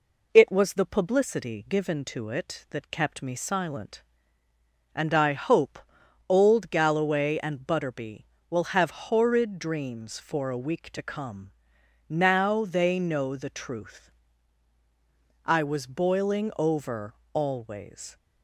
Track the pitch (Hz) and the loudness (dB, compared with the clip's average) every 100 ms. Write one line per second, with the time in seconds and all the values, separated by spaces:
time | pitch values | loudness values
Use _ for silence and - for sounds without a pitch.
0 | _ _ _ 220 226 190 196 - 190 - | _ _ _ 8 8 4 2 0 0 0
1 | 175 262 254 147 120 107 113 196 185 151 | 0 0 0 -6 -8 -12 -4 -4 -2 -6
2 | 131 131 107 131 - - _ 147 _ - | -6 -8 -6 -6 -8 -16 _ -12 _ -4
3 | 151 - 131 123 - 190 175 139 95 - | -2 -2 -10 -8 -4 -4 -4 -8 -12 -18
4 | _ _ _ _ _ _ _ _ _ - | _ _ _ _ _ _ _ _ _ -6
5 | 156 156 151 139 - 220 135 - _ _ | 0 2 2 0 4 4 4 -8 _ _
6 | _ _ - 190 202 226 175 165 156 156 | _ _ 2 6 8 6 2 2 2 2
7 | 151 147 147 156 151 139 131 160 139 120 | 2 0 0 -2 -4 -8 -2 -2 -2 -8
8 | 113 104 _ _ _ 170 165 190 165 - | -12 -14 _ _ _ -2 0 2 0 -2
9 | - 226 233 240 233 185 160 160 135 117 | -2 2 4 2 0 -4 -6 -4 -6 -10
10 | 110 - - 151 131 123 135 165 - - | -12 -14 -6 -4 -4 -4 -4 -6 -8 -12
11 | - - 135 98 95 _ _ _ _ _ | -10 -10 -10 -10 -16 _ _ _ _ _
12 | _ 160 185 185 196 214 214 175 175 180 | _ 2 4 4 2 0 0 0 2 0
13 | 175 151 135 135 139 - - 113 98 - | -2 -2 -2 -6 -8 -10 -10 -10 -10 -20
14 | _ _ _ _ _ _ _ _ _ _ | _ _ _ _ _ _ _ _ _ _
15 | _ _ _ _ - 160 147 147 131 131 | _ _ _ _ 0 0 0 -4 -6 -2
16 | 180 185 202 202 214 - 156 156 135 113 | 0 2 0 -2 -4 0 0 0 -4 -8
17 | 104 _ _ 151 143 131 113 101 98 - | -8 _ _ -4 -2 -4 -8 -12 -14 -16
18 | - - _ _ | -18 -20 _ _